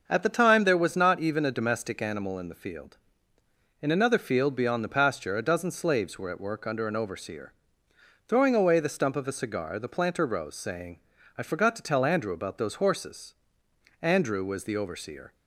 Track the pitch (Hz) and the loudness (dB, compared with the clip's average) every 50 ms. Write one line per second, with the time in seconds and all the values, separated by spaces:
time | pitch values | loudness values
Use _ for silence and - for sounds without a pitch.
0 | _ _ - 185 - - - - 240 226 220 220 208 190 185 175 170 160 - 185 | _ _ 0 2 2 0 2 6 8 8 8 8 6 4 4 4 4 2 2 4
1 | 180 185 180 165 160 160 147 156 151 135 120 127 113 117 117 - - - 113 - | 4 4 4 2 0 0 0 2 0 0 0 0 0 0 0 0 -2 -8 -6 -4
2 | 113 107 107 104 98 95 95 92 90 85 82 - - 101 85 76 69 71 - _ | -4 -4 -4 -4 -4 -4 -6 -6 -8 -10 -12 -10 -10 -10 -10 -10 -14 -16 -20 _
3 | _ _ _ _ _ _ _ _ _ _ _ _ _ _ _ _ - 147 160 190 | _ _ _ _ _ _ _ _ _ _ _ _ _ _ _ _ -2 0 2 2
4 | 226 240 240 - - - 131 123 135 147 131 120 123 120 120 117 110 98 - 139 | 4 4 2 0 2 2 2 2 2 2 0 0 0 0 0 0 -2 -2 2 4
5 | 139 139 131 - - 95 95 110 113 156 165 160 180 175 - - - 170 147 117 | 4 4 2 0 -6 -4 -4 -2 0 0 0 0 0 -6 -6 -2 0 0 0 0
6 | 95 80 - - 98 87 87 90 98 101 107 107 - 113 110 110 113 107 107 110 | 0 -4 -8 -10 -8 -8 -8 -8 -8 -8 -8 -6 -6 -6 -4 -4 -4 -2 -2 -2
7 | 113 98 92 - - - - - 67 - _ _ _ _ _ _ _ _ _ _ | -4 -4 -6 -12 -12 -12 -12 -14 -14 -18 _ _ _ _ _ _ _ _ _ _
8 | - _ _ _ _ - 220 247 277 269 247 220 190 175 165 165 147 147 - - | -20 _ _ _ _ 0 2 4 4 4 4 4 6 6 6 4 4 0 -2 0
9 | 147 135 135 147 131 135 - - - 113 101 92 82 78 90 107 113 120 - - | 0 0 0 0 -4 -4 -4 -4 -6 -4 -4 -6 -4 -4 -6 -6 -6 -4 -2 0
10 | 175 180 175 - 165 123 104 87 78 73 - - - 110 90 87 87 87 85 - | 0 0 2 0 0 0 0 -2 -4 -6 -10 -8 -8 -8 -6 -6 -10 -12 -14 -16
11 | _ _ _ _ - - _ - 120 - 165 156 208 233 226 - - - 151 131 | _ _ _ _ -20 -18 _ -10 -6 -4 0 2 2 0 0 -2 -4 0 0 2
12 | 127 143 180 - 98 101 87 80 101 95 - - 117 104 - - 196 196 175 - | 2 2 2 0 -2 -4 -6 -4 -4 -6 -4 -4 -4 -4 -2 0 0 0 0 0
13 | - - - - - - _ _ _ _ _ _ _ _ _ _ _ _ _ _ | -6 -14 -16 -16 -20 -20 _ _ _ _ _ _ _ _ _ _ _ _ _ _
14 | - - 180 196 165 113 104 95 95 98 98 92 - - 104 104 104 87 82 - | 0 2 2 2 2 0 -2 -2 -2 -2 -4 -4 -4 -4 -4 -4 -4 -6 -8 -12
15 | - - 76 67 69 - _ _ _ | -12 -14 -14 -14 -16 -20 _ _ _